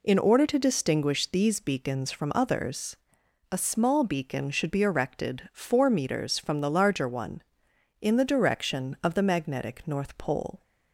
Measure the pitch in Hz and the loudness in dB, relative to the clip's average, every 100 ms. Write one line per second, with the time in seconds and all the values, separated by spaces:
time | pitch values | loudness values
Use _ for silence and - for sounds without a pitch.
0 | - 196 196 247 302 294 262 - - 156 | 4 4 6 6 4 2 2 2 0 2
1 | 143 143 - 185 214 208 - 131 - 135 | 0 -2 -2 0 2 0 -4 -4 -4 -4
2 | 131 - 147 - 262 - 104 151 - - | -6 -4 -2 -2 0 -2 -4 -8 -10 -14
3 | _ _ _ _ _ 185 - - 240 294 | _ _ _ _ _ -4 -2 0 2 2
4 | 233 139 131 143 139 - 160 190 208 151 | 0 -2 -4 -6 -4 -4 -2 0 2 0
5 | 131 - 120 127 - - - 247 269 202 | -2 -4 -6 -6 -12 -18 0 4 4 2
6 | 131 113 117 - - 147 147 165 202 196 | 0 -4 -4 -4 -2 -2 0 2 2 2
7 | 131 123 - - _ _ _ _ _ _ | -4 -4 -8 -10 _ _ _ _ _ _
8 | 208 233 262 277 180 123 - 139 131 143 | 0 2 2 4 2 2 -4 -4 -6 -4
9 | 175 165 196 175 160 131 110 - - 143 | -2 2 2 2 -2 -6 -6 -10 -6 -6
10 | 139 - - 151 - - _ _ _ | -6 -8 -4 -2 -4 -12 _ _ _